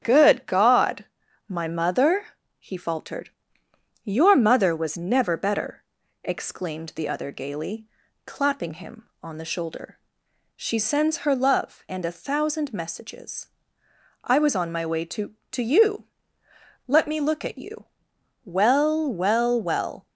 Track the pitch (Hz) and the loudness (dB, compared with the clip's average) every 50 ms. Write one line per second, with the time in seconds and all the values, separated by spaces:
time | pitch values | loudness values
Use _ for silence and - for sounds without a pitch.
0 | _ - 247 302 302 233 180 - - - 190 185 208 240 254 214 165 - - - | _ 4 6 8 8 8 6 4 0 -2 2 4 6 6 6 6 4 2 -2 -8
1 | 208 _ _ _ _ _ _ _ _ _ 185 175 165 165 165 170 165 175 185 247 | -14 _ _ _ _ _ _ _ _ _ -6 -4 -4 -4 -2 0 0 0 2 4
2 | 269 311 359 403 - - _ _ _ _ _ _ _ - 190 170 - 170 165 156 | 4 4 2 0 -4 -12 _ _ _ _ _ _ _ -10 -10 -6 -4 -4 -4 -4
3 | - - - - - - _ _ _ _ _ _ _ _ _ _ _ _ _ _ | -6 -8 -10 -10 -10 -12 _ _ _ _ _ _ _ _ _ _ _ _ _ _
4 | _ 214 196 226 320 392 403 294 220 208 247 240 202 175 165 156 160 151 - 170 | _ -4 0 4 4 6 6 6 6 4 4 4 4 2 2 0 -4 -4 -4 -6
5 | 170 180 233 262 240 180 165 160 - 202 208 - - - - _ _ _ _ _ | -4 0 0 0 2 0 -2 -2 -2 -2 -2 -2 -4 -6 -12 _ _ _ _ _
6 | _ _ _ _ - - 180 - - - - - 185 165 151 160 165 160 - - | _ _ _ _ -6 -6 -6 -6 -8 -12 -8 -6 -6 -6 -6 -6 -8 -10 -6 -6
7 | 160 - 147 - 139 143 - - 131 143 143 147 160 170 214 220 220 _ _ _ | -4 -4 -4 -6 -6 -8 -8 -8 -8 -6 -6 -6 -4 -4 -6 -8 -10 _ _ _
8 | _ _ _ _ _ - - - 285 285 277 - - 165 160 - 185 - - - | _ _ _ _ _ -20 -6 -2 -2 -2 -2 -2 -6 -8 -8 -12 -14 -14 -16 -16
9 | _ _ _ _ - 165 156 156 160 - - 185 170 165 - - - - - _ | _ _ _ _ -12 -12 -10 -10 -8 -6 -4 -4 -4 -6 -6 -10 -12 -14 -16 _
10 | _ _ _ _ _ _ _ _ _ _ _ _ - - - 220 - - 294 294 | _ _ _ _ _ _ _ _ _ _ _ _ -6 -4 -4 -4 -2 -2 0 0
11 | 302 311 311 - - 302 277 247 254 269 262 190 - - - - _ - 180 185 | 0 0 -2 0 0 0 0 2 2 2 2 2 0 -6 -14 -20 _ -10 -6 -4
12 | 170 165 175 - - - 285 302 302 311 294 311 302 277 220 180 165 170 - - | -4 -6 -6 -6 -6 -4 -2 0 0 -2 -2 -4 -4 -4 -4 -6 -6 -8 -10 -12
13 | 220 - - - - - - - - _ _ _ _ _ _ _ _ _ _ _ | -12 -14 -14 -14 -14 -14 -14 -14 -14 _ _ _ _ _ _ _ _ _ _ _
14 | _ _ _ _ - - 247 294 302 294 - 190 175 165 165 165 165 160 165 160 | _ _ _ _ 0 2 4 4 4 4 2 0 -2 -2 -4 -4 -2 -2 -2 -2
15 | 165 165 - - 208 202 _ _ _ _ - - 233 220 269 381 453 - - - | -2 -4 -4 -6 -6 -6 _ _ _ _ -6 -4 -2 2 6 6 6 6 2 -4
16 | - _ _ _ _ _ _ _ _ _ _ _ - - _ _ _ - 262 311 | -12 _ _ _ _ _ _ _ _ _ _ _ -20 -20 _ _ _ 2 2 2
17 | - 294 311 311 294 294 311 294 - - - - - - - - - _ _ _ | 2 2 -2 0 0 0 0 -2 -4 -8 -8 -8 -12 -12 -12 -14 -16 _ _ _
18 | _ _ _ _ _ _ _ _ _ 185 165 185 202 233 262 285 294 311 311 320 | _ _ _ _ _ _ _ _ _ -4 0 2 4 4 4 4 2 2 0 0
19 | 311 294 208 170 180 196 220 233 240 240 240 233 196 170 160 131 101 80 - - | -2 -2 -2 0 0 2 2 2 2 0 0 0 0 0 -2 -2 -2 -6 -8 -12
20 | _ _ _ | _ _ _